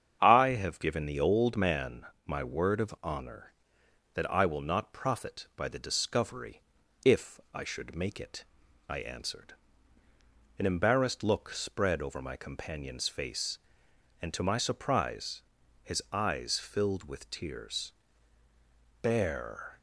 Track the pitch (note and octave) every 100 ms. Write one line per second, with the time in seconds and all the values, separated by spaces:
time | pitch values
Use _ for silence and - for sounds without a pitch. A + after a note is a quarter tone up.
0 | _ _ G2 A#2+ C3 A#2+ F#2+ - D#2+ D#2
1 | D2 C#2+ D2+ G#2+ A#2+ A2 F#2 D2 C2 A#1+
2 | - _ - D2 B1+ C#2+ F#2 G#2+ G#2+ -
3 | F2 D2 B1+ A1+ - _ _ _ _ _
4 | _ - D#2+ F#2 F#2+ D2 C#2+ F#2 - -
5 | C3+ A#2 - - - - C2+ - - -
6 | - A#2+ A2+ B2 A2+ - _ _ _ _
7 | C3+ A2+ - - _ - - - - E2
8 | F#2+ - - - - _ _ _ - C#2+
9 | A#1+ B1 - - - - _ _ _ -
10 | _ _ - _ _ - G2 F2+ G#2+ C3
11 | B2+ - G#2 G#2 - - - - G2 D#2+
12 | C#2 C#2 C2 C2 - C#2 - D#2 C2+ B1+
13 | - - C2 - - - _ _ _ _
14 | _ _ E2+ - F#2 A2+ - A#2+ - B2
15 | B1+ A1 - - _ _ _ - - -
16 | - G2+ G#2 C#2 A#1+ - - - G2+ F#2+
17 | D2 C#2 - - D#2+ B1 A1 - - _
18 | _ _ _ _ _ _ _ _ _ _
19 | A#2 A#2 F2+ C2+ A#1 G#1+ - -